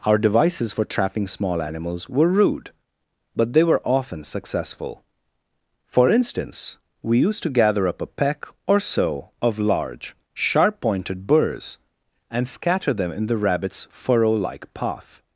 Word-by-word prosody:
Our 105 Hz, 0 st, +5 dB
devices 115 Hz, -, +2 dB
for 110 Hz, -, 0 dB
trapping 100 Hz, 0 st, -2 dB
small 90 Hz, -3 st, -2 dB
animals 85 Hz, +3 st, -6 dB
were 145 Hz, +6 st, +4 dB
rude, 200 Hz, +4 st, +2 dB, 0.6 s
but 115 Hz, +1 st, 0 dB
they 155 Hz, -, +7 dB
were 165 Hz, -, +3 dB
often 125 Hz, -, -1 dB
successful. -, -, -2 dB, 0.8 s
For 125 Hz, 0 st, +4 dB
instance, 240 Hz, +1 st, 0 dB, 0.2 s
we 115 Hz, +1 st, +3 dB
used 210 Hz, -, +2 dB
to 165 Hz, -, -1 dB
gather 105 Hz, -6 st, +3 dB
up 90 Hz, -, -5 dB
a -, -, -4 dB
peck 145 Hz, +1 st, -2 dB, 0.2 s
or 200 Hz, +1 st, +4 dB
so 70 Hz, -, -1 dB
of 115 Hz, -3 st, +1 dB
large, 100 Hz, -, -2 dB, 0.2 s
sharp 210 Hz, 0 st, +2 dB
pointed 95 Hz, -3 st, -3 dB
burrs 155 Hz, +1 st, +2 dB, 0.5 s
and 120 Hz, +1 st, -1 dB
scatter 170 Hz, +2 st, +1 dB
them 90 Hz, -4 st, -2 dB
in 110 Hz, +5 st, -4 dB
the 120 Hz, 0 st, 0 dB
rabbit's 95 Hz, -2 st, -1 dB
furrow 115 Hz, -3 st, +2 dB
like 105 Hz, -4 st, -4 dB
path. -, -, -7 dB
110 Hz, 150 wpm, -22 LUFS, 95-140 Hz, 0.8 s, they